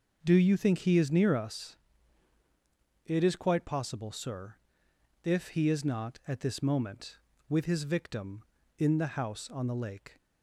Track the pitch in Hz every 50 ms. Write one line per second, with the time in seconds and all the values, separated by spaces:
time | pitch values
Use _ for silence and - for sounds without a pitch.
0 | _ _ _ _ - 160 175 185 180 190 202 180 - 208 180 - - 185 175 170
1 | 160 135 156 175 202 208 151 117 107 107 - - - - - _ _ _ _ _
2 | _ _ _ _ _ _ _ _ _ _ _ _ _ _ _ _ _ _ _ _
3 | _ - 160 165 165 185 170 - - 185 175 170 _ - 151 139 123 - - 107
4 | 110 107 - - - 135 107 92 95 98 110 _ _ _ _ _ _ _ _ _
5 | _ _ _ _ _ 170 175 180 - - - 160 156 151 156 147 139 147 123 110
6 | 110 117 - - _ - 135 - - 135 - - - 139 143 139 117 101 98 -
7 | - - - _ _ _ _ _ _ _ 143 160 147 160 175 160 147 143 165 170
8 | _ - - 113 98 98 98 110 - _ _ _ _ _ _ _ 156 147 156 156
9 | 165 139 - 143 127 110 107 - - - - 139 127 123 120 120 120 107 98 98
10 | _ - - _ _ _ _ _